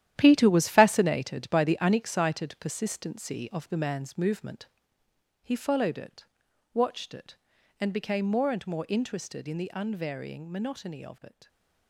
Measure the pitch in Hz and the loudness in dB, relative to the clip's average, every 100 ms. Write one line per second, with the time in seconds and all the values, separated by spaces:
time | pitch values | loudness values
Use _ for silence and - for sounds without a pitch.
0 | _ - 285 294 220 175 - - 214 - | _ 6 8 10 8 6 6 8 8 6
1 | 175 139 - 135 - 165 151 165 175 220 | 2 0 -4 -10 0 2 2 2 2 2
2 | - - 160 156 156 - 156 - 220 - | 0 -2 -2 -2 -10 -8 -10 -6 -6 -6
3 | - - - 123 120 - - 165 147 139 | -10 -10 -10 -10 -8 -10 -6 -4 -4 -4
4 | 135 - 185 214 - - - _ _ _ | -8 -4 -2 -4 -10 -16 -20 _ _ _
5 | _ _ _ _ - 247 - 277 208 135 | _ _ _ _ -8 -6 -2 0 -2 -4
6 | - - _ _ _ _ _ 226 247 - | -14 -20 _ _ _ _ _ -2 -2 -4
7 | - - - - _ _ _ _ 202 202 | -14 -16 -18 -20 _ _ _ _ -4 -4
8 | - 202 196 220 277 220 - 165 - 208 | -4 -2 0 0 0 -2 -6 -6 -2 -4
9 | 247 190 - 139 131 160 185 190 214 196 | -2 -8 -10 -12 -8 -8 -8 -8 -8 -6
10 | 156 135 135 139 165 185 240 269 185 147 | -8 -8 -10 -12 -10 -6 -6 -8 -12 -12
11 | 131 131 - _ - _ _ _ | -14 -16 -20 _ -20 _ _ _